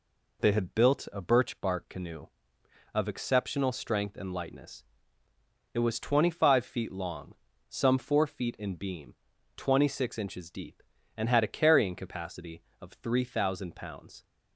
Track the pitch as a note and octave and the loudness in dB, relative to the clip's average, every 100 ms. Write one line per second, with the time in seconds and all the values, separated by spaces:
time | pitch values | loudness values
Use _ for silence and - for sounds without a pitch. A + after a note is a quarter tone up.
0 | _ _ _ _ A2 G2+ F#2 - B2 C#3 | _ _ _ _ 2 2 0 2 4 2
1 | - G2+ F2+ A#2+ B2+ - G2 F2+ _ F#2+ | -4 -10 2 4 4 -2 -2 -2 _ -8
2 | F2 D#2+ - _ _ _ _ _ _ G#2+ | -8 -8 -14 _ _ _ _ _ _ -2
3 | G#2 G2 - B2+ - C#3 C3+ B2 - G#2+ | -2 -6 0 0 2 0 0 -2 -2 -2
4 | G#2 - F#2+ F2+ E2+ C2 - - _ _ | -2 -6 -6 -4 -6 -12 -16 -18 _ _
5 | _ _ _ _ _ _ _ A#2+ A#2 - | _ _ _ _ _ _ _ 0 0 -2
6 | - C#3+ E3+ - D3+ C3+ - B2 A2+ F#2+ | 0 2 2 4 4 4 2 -4 -4 -4
7 | F#2 D#2 C#2+ - _ _ _ - C3+ C3 | -4 -6 -10 -20 _ _ _ 0 2 2
8 | - D3 D3+ _ A#2+ A#2 G#2 F2 G2+ F2 | 2 2 2 _ -4 -4 -6 -4 -6 -6
9 | C2+ - _ _ _ - - C3+ C#3+ - | -10 -20 _ _ _ -6 2 4 2 0
10 | B2 - G2 G2 E2 G2 E2 _ _ _ | -4 -2 -6 -8 -10 -10 -10 _ _ _
11 | _ - A#2 A#2 A2 - D#3 D#3 G2 F2+ | _ -4 2 2 2 2 4 6 4 -2
12 | F#2 F2 E2 - E2 E2 _ _ F2+ - | -8 -8 -10 -10 -12 -12 _ _ -18 -10
13 | A#2 B2 B2+ A2+ G2 F#2 F#2 - E2 D2+ | -2 0 0 -2 -2 -2 -8 -8 -10 -10
14 | D2 - _ _ _ | -16 -20 _ _ _